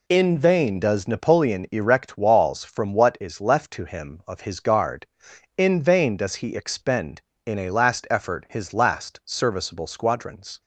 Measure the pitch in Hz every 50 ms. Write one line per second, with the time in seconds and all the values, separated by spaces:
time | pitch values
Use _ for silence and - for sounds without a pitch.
0 | _ _ 180 185 185 180 175 151 135 170 185 175 151 110 98 92 92 107 107 104
1 | 95 - 113 98 - - 165 170 156 120 101 92 92 - - 110 101 110 127 131
2 | - - - - 101 107 113 104 82 73 - - - - _ - 110 101 101 104
3 | 120 120 - - 101 87 90 - 98 110 135 151 - _ - - - - - 85
4 | 76 71 76 87 _ - 92 - - 104 95 - _ 117 110 107 90 69 64 69
5 | - _ _ _ _ - - - _ _ _ - 185 190 190 175 139 175 180 185
6 | 160 123 104 87 101 98 - - - 113 - 104 _ - - - _ 139 127 117
7 | 85 73 - - _ _ _ _ _ 117 107 101 95 90 95 113 123 123 117 -
8 | - - - 104 - - 90 71 - _ - 117 95 - - 104 123 110 78 -
9 | - - _ - _ - - - 131 120 98 92 - - 87 82 80 - - -
10 | 113 113 120 117 - - - 90 98 - - - _